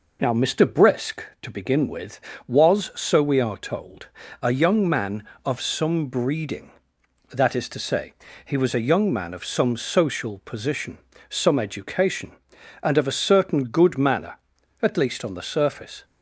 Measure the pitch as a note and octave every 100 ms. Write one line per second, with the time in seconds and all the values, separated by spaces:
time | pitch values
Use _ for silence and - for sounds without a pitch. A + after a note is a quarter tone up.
0 | _ _ B2+ A#2 C3 - C#3+ C#3 G#3 -
1 | - - - _ - G#2 F#2 C#3 B2+ D#2+
2 | G2 - - - - B2+ D#3+ G3+ - -
3 | - E3 D3 C#3 A#2 G2 - G#2 F#2 F#2
4 | - - - - B2 C3 E3 A3 F#3 C#3+
5 | G2+ G#2 - - C#3 A#2+ - - D#3+ E3
6 | C#3 B2+ B2 D#3 D#3 - - - _ _
7 | _ _ _ B2 C3 B2 - B2+ - G#2+
8 | D2 _ - - - C#3 C3 B2 A#2 F3+
9 | G#3 A2+ E2+ F2+ - - B2+ A#2 - -
10 | D#3 - A#2 G2 - A2+ B2 C#3 - -
11 | _ - - - F3+ C#3+ G#2 - - -
12 | F#3+ - - - _ - - - D3+ D3
13 | C3+ - - G3 F#3 D3+ B2 D3 F3 C3
14 | C#3 A2 - - _ _ _ _ A3+ G#3
15 | C3 - A2 F2+ - D#3 C#3+ - A2 -
16 | - _